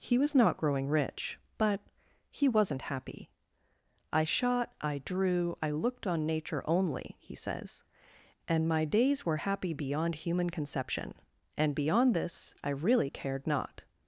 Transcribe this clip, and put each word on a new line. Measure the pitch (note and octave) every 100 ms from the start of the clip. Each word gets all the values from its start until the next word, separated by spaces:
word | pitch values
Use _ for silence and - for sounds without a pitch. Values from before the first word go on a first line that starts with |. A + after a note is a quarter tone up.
He | - A#3+
was | D4
not | C4+ G3+ -
growing | D3+ C#3 C3+
rich, | D3+ C3+ - - - _ _
but | G#3+ G3+ _ _ _ _ _
he | - C#4
wasn't | A3 G#3 C3+
happy. | - C3+ - - - _ _ _ _ _ _ _ _
"I | D#3
shot, | D#3 - B3 B3 A#3+ _
I | D3+ C#3+
drew, | - F#3 F#3+ F3+ F3 -
I | D3+
looked | D3+ A3+ B3+ G3+
on | E3
Nature | D#3 D#3+ - D3+ -
only," | F3 F#3 C3+ - -
he | -
says, | - - - - - _ _ - - - _ -
"and | E3 D#3+
my | D#3+
days | D#3 G#3 C4 C#4 F3
were |
happy | D#3 - G3 F3
beyond | D3 C3+ C#3+ E3+
human | D#3 E3+ F3 F3
conception, | E3 C#3+ C#3+ - - - - _ _ _ -
and | D3+
beyond | C#3+ D3 G3+ C4
this | F#3 D#3+ - - -
I | C#3+
really | C#3 E3+ B3 C#3
cared | - C#3 C3+
not." | D#3+ C#3+ - - - _